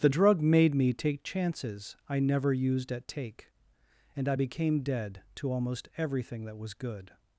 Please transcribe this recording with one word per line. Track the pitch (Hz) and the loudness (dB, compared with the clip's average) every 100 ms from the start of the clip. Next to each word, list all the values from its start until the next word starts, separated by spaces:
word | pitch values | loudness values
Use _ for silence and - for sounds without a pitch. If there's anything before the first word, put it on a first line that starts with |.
The | 147 | 4
drug | 139 202 190 | 6 4 4
made | 151 160 165 | 4 6 6
me | 143 127 | 4 2
take | 120 151 143 | 2 -4 -4
chances | - 190 175 165 120 101 - - - | -6 -4 -4 -4 -8 -10 -14 -20 -6
I | 139 | 0
never | 135 143 139 | 2 2 2
used | 131 131 131 127 | 2 0 0 -2
at | 123 - | -8 -8
take; | - 120 - - _ _ _ _ _ _ | -10 -10 -12 -20 _ _ _ _ _ _
and | - 135 | -4 -2
I | |
became | 135 131 - 160 151 | 0 -2 0 0 0
dead | 131 127 107 98 _ | 0 -4 -6 -10 _
to | - 135 | -8 -4
almost | 127 123 123 - - | -2 -2 -4 -8 -6
everything | 160 135 120 117 | -4 -4 -4 -8
that | 110 110 | -8 -10
was | 110 | -12
good. | - 127 104 95 - _ | -8 -8 -8 -14 -20 _